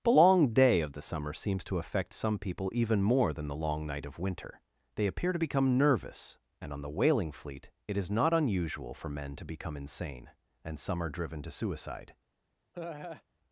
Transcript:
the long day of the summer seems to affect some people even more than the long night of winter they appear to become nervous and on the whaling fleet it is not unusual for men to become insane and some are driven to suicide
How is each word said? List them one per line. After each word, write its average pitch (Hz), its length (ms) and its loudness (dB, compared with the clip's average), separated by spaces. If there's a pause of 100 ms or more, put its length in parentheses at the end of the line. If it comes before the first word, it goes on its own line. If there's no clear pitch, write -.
the - 60 4
long 180 420 8
day 113 300 6
of 73 120 -2
the 76 80 -8
summer 76 300 -2
seems 95 340 -2
to 95 120 0
affect 90 340 -2
some 107 280 -2
people 95 340 -4
even 110 300 2
more 107 300 4
than 73 140 -4
the 73 140 -4
long 78 240 0
night 73 180 -4
of 71 140 -10
winter - 460 -6 (320)
they 104 100 0
appear 135 260 0
to 165 160 0
become 135 300 2
nervous 135 640 0 (200)
and 73 140 -6
on 71 80 -6
the 71 80 -6
whaling 98 420 2
fleet 69 380 -12 (180)
it 98 100 -2
is 90 120 -2
not 123 240 2
unusual 87 600 0
for - 140 -8
men 71 260 -6
to 78 100 -10
become 78 320 -6
insane 71 540 -8 (320)
and 80 160 -6
some 87 240 -2
are 80 60 -2
driven 76 340 -6
to 82 80 -8
suicide 69 640 -6 (1400)